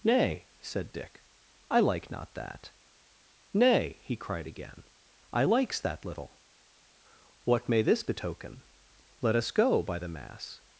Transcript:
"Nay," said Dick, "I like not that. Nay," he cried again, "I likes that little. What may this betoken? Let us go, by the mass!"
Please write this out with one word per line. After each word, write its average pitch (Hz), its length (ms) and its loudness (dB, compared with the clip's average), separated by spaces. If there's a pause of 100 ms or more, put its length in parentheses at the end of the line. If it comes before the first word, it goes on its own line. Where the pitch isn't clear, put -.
"Nay," 208 440 2 (120)
said - 340 -6
Dick, - 320 -12 (460)
"I 240 100 4
like 107 300 2
not - 240 -10
that. - 380 -12 (800)
Nay," 190 500 4
he 120 140 -4
cried 82 320 -6
again, - 360 -14 (500)
"I 120 100 2
likes 220 400 2
that 78 240 -4
little. 82 340 -10 (1040)
What 120 260 2
may 113 120 4
this 175 220 2
betoken? - 600 -6 (600)
Let 110 140 2
us 117 160 0
go, 214 300 4
by 87 180 -4
the 87 100 -6
mass!" 65 520 -12 (180)